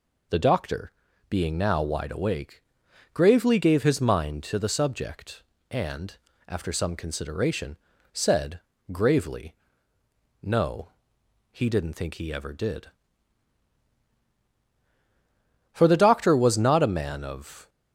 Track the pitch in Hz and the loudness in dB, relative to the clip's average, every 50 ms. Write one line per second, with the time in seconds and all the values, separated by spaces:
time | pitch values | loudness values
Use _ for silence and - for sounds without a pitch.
0 | _ _ _ _ _ _ - 85 - 131 175 180 - - - - - - _ _ | _ _ _ _ _ _ -2 0 2 2 2 2 0 -6 -8 -8 -8 -14 _ _
1 | _ _ _ _ _ _ 104 95 85 78 80 82 98 107 92 76 78 73 76 71 | _ _ _ _ _ _ -2 -2 0 0 -2 0 0 0 0 0 0 -2 -4 -6
2 | - - - - 87 110 92 71 69 - - _ _ _ _ _ _ _ _ - | -6 -8 -6 -4 -2 -2 -2 -4 -8 -12 -18 _ _ _ _ _ _ _ _ -20
3 | _ _ _ - 165 196 247 247 - 240 233 202 160 165 156 143 - 151 139 - | _ _ _ 4 6 6 6 6 4 2 2 4 4 4 4 4 2 0 0 2
4 | 131 117 104 85 76 76 76 76 - - - 104 101 104 - - 147 139 113 - | 2 2 2 2 0 -4 -6 -8 -8 -6 -4 -4 -2 -2 -2 -2 -2 -2 -2 -6
5 | - 55 - - - - - - _ _ _ _ _ _ - 131 95 76 69 71 | -10 -10 -10 -14 -18 -20 -20 -20 _ _ _ _ _ _ -6 -6 -6 -6 -6 -10
6 | 90 98 - _ _ _ _ _ _ - - 87 - 92 82 - 101 87 85 - | -10 -12 -14 _ _ _ _ _ _ -10 -10 -8 -6 -6 -4 -2 -4 -4 -4 -6
7 | - 82 - - 80 71 78 90 117 160 160 - - 67 73 _ _ _ _ _ | -8 -10 -8 -8 -8 -8 -4 -2 -2 -2 -2 -4 -8 -10 -12 _ _ _ _ _
8 | _ _ _ - - - 156 80 71 71 85 - _ _ _ _ _ - 90 82 | _ _ _ -2 0 2 2 0 0 -6 -12 -14 _ _ _ _ _ -12 -4 0
9 | 104 123 156 143 - 76 64 62 - 85 _ _ _ _ _ _ _ _ _ _ | 2 2 2 2 0 -2 -10 -10 -12 -16 _ _ _ _ _ _ _ _ _ _
10 | _ _ _ _ _ _ _ _ - 98 113 117 92 67 58 57 - _ _ _ | _ _ _ _ _ _ _ _ -4 -2 0 0 0 -2 -4 -10 -14 _ _ _
11 | _ _ _ _ _ _ _ _ _ _ _ - 123 117 110 104 82 82 78 - | _ _ _ _ _ _ _ _ _ _ _ -4 -2 0 0 0 -2 -2 -6 -6
12 | 92 80 - - 85 80 73 71 71 76 71 - 107 110 80 - - - _ _ | -8 -8 -6 -8 -8 -8 -8 -8 -10 -12 -8 -6 -6 -6 -6 -8 -12 -18 _ _
13 | _ _ _ _ _ _ _ _ _ _ _ _ _ _ _ _ _ _ _ _ | _ _ _ _ _ _ _ _ _ _ _ _ _ _ _ _ _ _ _ _
14 | _ _ _ _ _ _ _ _ _ _ _ _ _ _ _ _ _ _ _ _ | _ _ _ _ _ _ _ _ _ _ _ _ _ _ _ _ _ _ _ _
15 | _ _ _ _ _ _ _ _ _ _ _ _ _ _ _ - 170 165 170 156 | _ _ _ _ _ _ _ _ _ _ _ _ _ _ _ 4 6 6 6 6
16 | 202 214 233 - - 185 156 127 120 123 107 110 110 127 147 165 156 113 92 80 | 6 6 6 4 4 4 4 6 4 4 4 4 2 4 4 4 2 2 0 -2
17 | 73 71 73 69 71 69 69 67 69 - - - - _ _ _ _ _ | -4 -4 -8 -8 -8 -10 -10 -12 -14 -18 -20 -20 -20 _ _ _ _ _